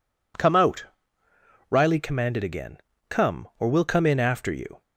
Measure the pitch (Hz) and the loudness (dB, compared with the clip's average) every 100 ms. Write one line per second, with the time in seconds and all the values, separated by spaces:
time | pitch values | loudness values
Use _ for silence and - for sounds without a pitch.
0 | _ _ _ - 165 180 165 - - _ | _ _ _ 0 2 4 2 0 -16 _
1 | _ _ _ _ _ _ _ 127 160 160 | _ _ _ _ _ _ _ 2 2 0
2 | - 135 120 120 101 80 58 62 _ _ | -2 -2 -2 -2 -4 -6 -12 -16 _ _
3 | _ - 160 73 - _ 117 151 165 175 | _ 0 0 -2 -14 _ 0 0 2 2
4 | 160 135 120 123 - 71 - - _ | 2 2 0 -2 -4 -6 -10 -16 _